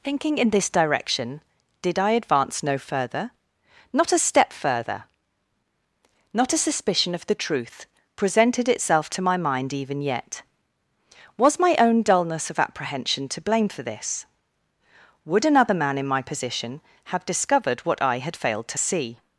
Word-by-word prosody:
Thinking 290 +2 -2
in 240 - +4
this 205 -4 +2
direction, 150 -4 0 0.4
did 180 +1 -1
I 200 +3 +2
advance 215 - +1
no 140 -2 -1
further? 135 - -5 0.6
Not 335 +3 +2
a 355 - +5
step 330 - +4
further! - - -3 1.3
Not 250 +7 +1
a 325 - +3
suspicion 205 - +1
of 175 - -8
the 210 - +1
truth 120 - -5 0.3
presented 230 +5 +3
itself 160 -10 +2
to - - -4
my 180 0 +2
mind 135 -5 -2
even 140 0 -6
yet. 140 -2 -5 1.0
Was 285 - +5
my 360 -2 +5
own 230 0 +5
dullness 175 -7 +2
of - - -11
apprehension 135 +1 -2
to 170 - -6
blame 215 +3 +1
for - - -11
this? - - -6 1.0
Would - - +1
another 260 -8 +5
man 140 -4 -1
in 135 - -4
my 135 -1 0
position 125 -1 -6 0.2
have 180 0 -5
discovered 195 - 0
what 170 - -2
I 130 -3 +2
had 165 +7 -7
failed 110 +1 -3
to - - -4
see? 120 -11 -1
175 Hz, 155 wpm, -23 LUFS, 140-230 Hz, 1.3 s, a